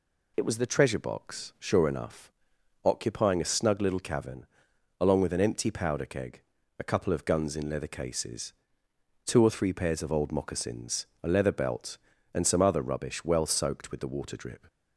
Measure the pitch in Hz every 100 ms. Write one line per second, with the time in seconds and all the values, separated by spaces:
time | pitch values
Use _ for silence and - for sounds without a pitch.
0 | _ _ _ - 110 113 123 - 139 104
1 | 64 52 - - - _ - 98 78 67
2 | 58 - - _ _ _ _ _ 95 -
3 | 113 - 104 90 80 - 113 101 101 92
4 | - 71 64 64 - _ _ _ _ _
5 | 95 95 90 87 107 - 113 - 85 71
6 | 67 - 64 - _ _ _ - - 110
7 | - 80 - 80 78 76 73 73 69 -
8 | 64 - - 58 - _ _ _ _ _
9 | _ _ - 123 113 - 98 87 87 80
10 | 78 76 73 76 - - - 58 58 -
11 | - _ 82 95 98 80 65 57 - -
12 | _ _ _ - 87 90 98 80 64 64
13 | 67 - 78 82 78 - 71 67 - -
14 | 67 69 69 - - - - _ _